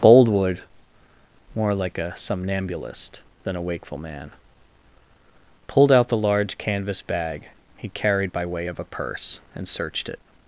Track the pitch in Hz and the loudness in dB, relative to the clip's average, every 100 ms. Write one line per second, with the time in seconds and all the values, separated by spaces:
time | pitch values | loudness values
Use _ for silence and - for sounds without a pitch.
0 | 113 123 117 101 95 87 - - - - | 12 10 8 4 0 -4 -10 -20 -20 -20
1 | - - _ _ - 110 107 101 92 87 | -20 -20 _ _ -12 -4 -2 0 -2 -4
2 | 85 - - 95 92 98 95 82 58 - | -6 -6 -4 -2 -2 -2 -4 -6 -8 -10
3 | - - - _ 104 90 87 85 - 71 | -10 -12 -20 _ -8 -6 -4 -6 -8 -12
4 | 80 73 73 - - _ - _ _ - | -10 -12 -14 -20 -20 _ -20 _ _ -20
5 | _ _ - - - - - - 143 127 | _ _ -20 -20 -20 -20 -2 4 6 6
6 | 120 110 104 104 104 - - 101 98 98 | 4 0 2 0 -2 -4 -4 -4 -4 -6
7 | - 87 82 78 - - _ - - - | -4 -4 -4 -8 -14 -20 _ -14 -12 -4
8 | 107 98 98 90 87 87 87 - - - | -2 0 -2 -4 -6 -6 -6 -8 -10 -8
9 | 67 - - - - - 95 - 80 - | -8 -6 -8 -8 -12 -10 -8 -6 -6 -6
10 | - 85 _ _ | -8 -12 _ _